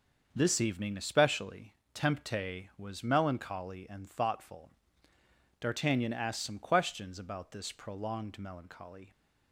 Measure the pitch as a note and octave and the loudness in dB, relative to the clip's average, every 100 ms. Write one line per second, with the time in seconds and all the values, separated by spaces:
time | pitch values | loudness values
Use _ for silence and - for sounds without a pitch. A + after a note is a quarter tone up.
0 | _ _ _ A#2 F3 - A#2 F2+ G#2 G2 | _ _ _ 2 4 4 2 0 -4 -4
1 | - - D3 - G2 G2+ A2 _ _ - | 2 6 6 4 -4 -12 -18 _ _ 0
2 | D3 D3 - G#2+ F#2+ F#2 F#2+ - G2+ F#2+ | 0 0 -2 -4 -2 -8 -12 -12 -12 -6
3 | A#2 C#3+ D#3 B2 - F#2+ F#2 F#2+ F2+ G2 | 4 4 6 0 -2 -6 -6 -10 -12 -12
4 | F#2+ - A2+ G#2+ - F2 D#2 _ _ _ | -10 0 0 0 -10 -16 -18 _ _ _
5 | _ _ _ _ _ _ A#2+ A#2 D3+ B2+ | _ _ _ _ _ _ -2 2 4 4
6 | A#2 A#2+ A2+ A2 - G2+ - F3 F3+ - | 2 0 -2 -4 -6 -8 4 4 4 -6
7 | F#2+ F#2 F#2 F#2+ F2+ G2+ - - - G2 | -10 -10 -8 -8 -8 -10 -10 -10 -10 -4
8 | G#2+ A2+ G#2+ G2 G2 F2+ F2 - F2+ F#2+ | -2 -2 -4 -8 -10 -10 -14 -16 -14 -14
9 | F#2 _ _ _ _ | -18 _ _ _ _